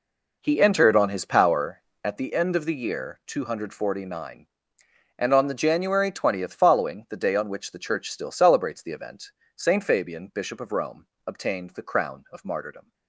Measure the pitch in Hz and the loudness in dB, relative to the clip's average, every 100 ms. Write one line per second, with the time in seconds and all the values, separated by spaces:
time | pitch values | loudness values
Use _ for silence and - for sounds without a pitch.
0 | _ _ _ _ - 147 208 190 117 104 | _ _ _ _ -2 4 4 6 6 6
1 | 101 98 - 113 90 78 73 95 _ _ | 2 -2 2 4 4 4 -2 -8 _ _
2 | 107 104 131 147 180 170 151 143 113 76 | -8 -6 -4 -2 0 -2 -2 -4 -4 -4
3 | 67 - - 143 117 113 104 - 104 98 | -6 -12 -10 -8 -6 -6 -6 -4 -2 -2
4 | 95 85 71 62 _ _ _ _ _ _ | -6 -8 -10 -14 _ _ _ _ _ _
5 | _ - 123 135 139 127 151 170 185 196 | _ -4 4 4 4 0 2 2 0 0
6 | 196 - 131 101 90 - 175 127 82 92 | -2 0 0 0 -6 4 6 6 2 -6
7 | - 98 101 98 107 98 - - - 101 | -12 -2 0 0 -2 -6 -10 -14 -6 -6
8 | - - 73 - 180 135 87 - - 73 | -6 -10 -10 4 6 6 0 -8 -12 -10
9 | - - - _ _ - - 202 202 110 | -12 -16 -20 _ _ -4 0 0 2 0
10 | 87 82 98 - 92 110 117 101 71 65 | 0 -10 -8 -8 -8 -10 -6 -4 -6 -12
11 | _ _ - 101 117 92 90 - - 110 | _ _ -12 -6 -6 -6 -8 -14 -4 -4
12 | 76 69 _ - 95 80 76 71 _ _ | -4 -10 _ -16 -8 -8 -8 -18 _ _